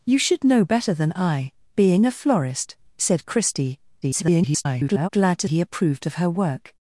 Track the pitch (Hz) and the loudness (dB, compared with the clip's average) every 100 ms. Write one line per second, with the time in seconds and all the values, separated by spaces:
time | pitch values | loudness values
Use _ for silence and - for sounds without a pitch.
0 | - 269 - 359 262 247 185 233 - 156 | 2 0 2 2 4 4 4 0 0 0
1 | 156 175 180 143 135 _ _ - 196 180 | -2 0 -2 -2 -6 _ _ 2 4 4
2 | 240 - 294 220 131 131 - - - - | 2 0 0 0 0 -6 -10 -14 -20 -8
3 | - 175 - 233 - - 131 131 - _ | -2 -2 0 -2 -2 -2 -4 -6 -18 _
4 | 139 - 160 170 139 151 143 127 139 - | -4 -2 2 2 2 -2 -2 -4 -2 -2
5 | 175 202 190 175 165 160 175 - 160 135 | 0 0 0 0 -2 -2 -2 -2 -2 -2
6 | 156 156 175 170 165 131 - _ _ | -6 -4 -2 -2 -4 -4 -12 _ _